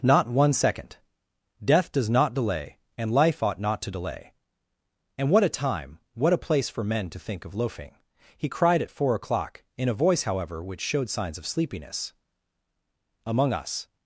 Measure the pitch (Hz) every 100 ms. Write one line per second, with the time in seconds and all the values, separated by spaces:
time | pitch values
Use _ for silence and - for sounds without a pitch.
0 | 123 156 135 123 147 139 117 - - -
1 | _ _ _ _ _ _ 104 160 175 143
2 | 110 120 139 127 113 85 73 - _ -
3 | 113 120 160 - 107 90 104 107 - 90
4 | 87 50 - _ _ _ _ _ _ _
5 | _ - 139 202 190 - 139 90 67 76
6 | _ 110 151 180 - 151 - - 104 110
7 | 90 90 - 92 85 95 117 - 71 _
8 | _ _ _ _ 143 - 170 175 120 -
9 | 139 110 - 110 85 - _ - 127 107
10 | 170 175 117 95 85 82 92 92 - 147
11 | 123 - 90 80 - - 165 92 67 -
12 | - _ _ _ _ _ _ _ _ _
13 | _ _ 117 113 139 92 - - - _